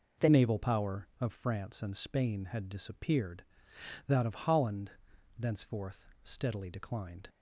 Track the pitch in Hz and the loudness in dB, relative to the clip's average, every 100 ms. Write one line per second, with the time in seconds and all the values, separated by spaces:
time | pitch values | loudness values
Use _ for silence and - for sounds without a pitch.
0 | _ _ 160 147 117 107 - 113 101 98 | _ _ 8 8 8 2 2 0 0 -4
1 | - _ 120 - 127 107 95 - 104 95 | -10 _ -4 -2 -2 -2 -6 -8 -6 -6
2 | - 135 123 104 95 113 95 98 - - | -4 0 0 -2 -4 -6 -6 -8 -10 -8
3 | - 147 95 87 - _ _ - - - | 0 2 0 -8 -18 _ _ -18 -16 -12
4 | - 135 117 - - 160 120 101 101 - | 2 2 2 -2 4 4 4 -2 -8 -12
5 | - - - - 117 107 - 110 95 - | -20 -20 -20 -6 -4 -4 -6 -6 -6 -10
6 | - - - - 131 104 92 92 - 117 | -20 -20 -16 -4 -4 -2 -8 -10 -6 -6
7 | 92 87 - _ | -6 -12 -16 _